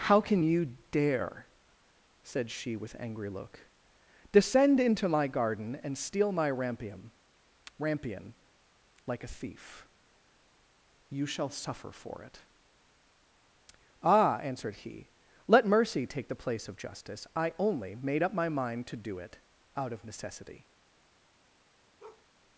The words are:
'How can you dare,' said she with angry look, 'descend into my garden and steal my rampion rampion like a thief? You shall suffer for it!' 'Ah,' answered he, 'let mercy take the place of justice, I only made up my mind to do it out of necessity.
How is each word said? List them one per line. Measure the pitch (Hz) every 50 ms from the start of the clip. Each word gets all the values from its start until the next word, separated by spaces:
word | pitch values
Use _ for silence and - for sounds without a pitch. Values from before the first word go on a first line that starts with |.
| -
'How | - 202 208
can | 208 - 214 185
you | 156 160 170 170 170 131 123 - - _
dare,' | - 151 147 147 135 117 95 87 - - - - _ _ _ _ _ _ _ _ _ _ _ _ _ _
said | _ - - - 120 113
she | - - - 127 113
with | 104 107 107 - -
angry | 120 113 110 110 104 101
look, | 95 95 - - - - - - _ _ _ _ _ _ _ _ _ - - -
'descend | - 202 196 - - 262 277 285 277 254
into | 254 233 220 - 208 180
my | 156 151 147 135
garden | 135 139 117 113 110 101 107 110 131
and | 151 - 143 135 -
steal | - - - 196 208 208
my | 190 170 156 147
rampion | 135 123 127 123 120 - 123 101 98 92 107 117 _ _ _ _ _ _ _ _ _ _ _ - _ -
rampion | 147 156 151 147 143 123 98 87 90 104 117 _ _ _ _ _ _ _ _ _ _ _ _ _ _
like | - 123 117 -
a | 117 -
thief? | - - 104 80 - - - - - - _ _ _ _ _ _ _ _ _ _ _ _ _ _ _ _ _ _ _ _ _ _ _ _ _
You | 139 139 143
shall | 143 - - 151 135
suffer | - - - - 123 - - 98
for | - - - - - -
it!' | - 127 - - - _ _ _ _ _ _ _ _ _ _ _ _ _ _ _ _ _ _ _ _ _ _ _ _ - - _ _ _ _ _
'Ah,' | - 160 196 214 202 151 117 117
answered | - 139 127 - - 110 101 - - 117
he, | 110 110 117 _ _ _ _ _ _ - _
'let | - 208 262 233
mercy | 196 202 220 233 220 - 151 123
take | - - 139 117 -
the | 131 -
place | - 131 117 110 -
of | - 95 -
justice, | - - 113 - - - 101 110 - - _
I | 165 165 165 - -
only | 190 220 196 131 101 92 98
made | 123 131 139 143 151
up | 165 190
my | 220 180 165 165
mind | 156 139 127 120 117 120 123
to | - -
do | 117 101 113 98 90
it | 87 - - - _ _ _ _ _ _ _
out | 139 135 123
of | 117 107 -
necessity. | 110 104 - - 95 - - - - - - - _ _ _ _ _ _ _ _ _ _ _ _ _ _ _ _ _ _ _ _ _ _ _ _ _ _ _ 415 440 - _ _ _ _ _ _ _ _